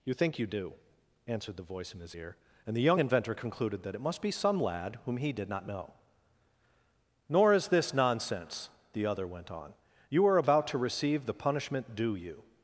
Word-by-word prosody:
"You 130 - -1
think 160 +4 0
you 115 - -2
do," 100 -2 -6 0.5
answered 110 -4 -6
the 95 - -11
voice 90 +3 -10
in 95 - -15
his 85 0 -15
ear, 85 0 -13 0.3
and 110 - -4
the 120 - 0
young 165 +5 +6
inventor 125 -6 +2
concluded 110 -5 -5
that 95 - -7
it - - -8
must 160 +5 -3
be 210 - -1
some 200 0 +2
lad 95 - -3
whom 125 -1 -3
he 145 +2 -1
did 105 -6 -6
not 95 -1 -6
know. 100 -3 -9 1.4
"Nor 205 +6 +7
is 195 - +4
this 170 -3 +3
nonsense," 120 -10 0 0.2
the 105 - -3
other 100 -3 -2
went 90 0 -13
on. 80 -3 -12 0.3
"You 175 +8 +5
are 195 -2 +6
about 150 -2 +5
to 145 - -1
receive 145 +3 0
the - - -3
punishment 140 -4 -3
due 115 0 -1
you." 90 +4 -12
115 Hz, 205 wpm, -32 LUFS, 95-145 Hz, 1.4 s, Nor